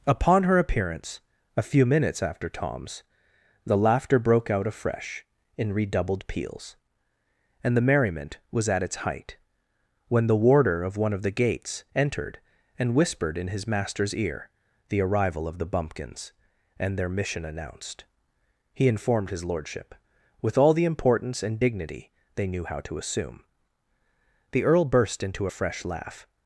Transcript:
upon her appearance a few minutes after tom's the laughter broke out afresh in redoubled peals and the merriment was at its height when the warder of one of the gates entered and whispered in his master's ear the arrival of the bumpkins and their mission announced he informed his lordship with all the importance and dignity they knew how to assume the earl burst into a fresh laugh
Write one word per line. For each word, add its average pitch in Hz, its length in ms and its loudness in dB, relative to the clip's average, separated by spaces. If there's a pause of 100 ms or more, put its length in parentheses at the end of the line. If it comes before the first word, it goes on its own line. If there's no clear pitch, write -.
upon 175 360 4
her 185 140 4
appearance 95 600 -2 (360)
a 117 60 2
few 131 240 4
minutes 123 380 0
after 85 260 -6
tom's - 540 -8 (640)
the 104 100 4
laughter 113 400 4
broke 117 320 4
out 98 160 0
afresh - 580 -6 (340)
in 107 160 -2
redoubled 98 520 -2
peals - 500 -8 (880)
and 120 140 2
the 117 80 2
merriment 107 540 0 (120)
was 110 160 0
at 95 140 2
its 90 160 -6
height - 400 -6 (720)
when 117 180 2
the 113 100 4
warder 110 460 6
of 95 160 -4
one 107 160 0
of 95 80 -4
the 98 80 -2
gates - 540 -2 (100)
entered - 460 -4 (400)
and 120 160 0
whispered 90 420 0
in 90 120 -4
his 98 180 -6
master's 101 480 -2
ear 90 340 -4 (400)
the 101 120 0
arrival 92 460 0
of 82 120 -10
the 85 80 -4
bumpkins 80 640 -8 (460)
and 98 180 -4
their 90 120 -2
mission 92 360 -4
announced 78 600 -12 (680)
he 131 140 2
informed 110 420 2
his 87 140 -6
lordship 85 500 -6 (480)
with 113 160 0
all 147 160 8
the 165 120 2
importance 127 580 0
and 110 160 -4
dignity 92 560 -2 (220)
they 101 120 -2
knew 90 160 -4
how 76 160 -6
to 80 180 -8
assume 80 440 -6 (1120)
the 123 100 2
earl 165 220 4
burst 123 380 2
into 98 240 -4
a 90 60 -2
fresh - 360 -6
laugh - 400 -10 (200)